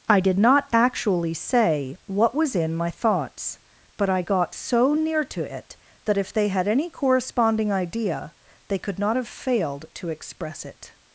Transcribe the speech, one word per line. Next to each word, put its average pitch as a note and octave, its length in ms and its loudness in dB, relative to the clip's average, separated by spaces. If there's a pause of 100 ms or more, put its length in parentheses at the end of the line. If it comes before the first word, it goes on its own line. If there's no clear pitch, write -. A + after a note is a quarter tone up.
I G3+ 120 6
did F#3 180 2
not B3+ 360 4
actually G3 600 2
say D#3+ 600 0 (100)
what G3+ 300 2
was D4 200 0
in D#3+ 200 0
my E3+ 140 -2
thoughts, - 680 -2 (380)
but G3 120 2
I F#3 120 2
got F#3 360 0
so B3 400 2
near D#4 320 0
to - 180 -6
it - 340 -10 (280)
that G#3 140 2
if G3 140 -4
they G#3 160 0
had F#3+ 200 0
any C#4 220 0
corresponding A3+ 840 0
idea F3 600 -2 (340)
they G3 100 0
could F3+ 200 -6
not G#3 180 0
have B3 120 -2
failed D#3 680 -2
to - 140 -8
express - 560 -10
it. - 280 -16 (220)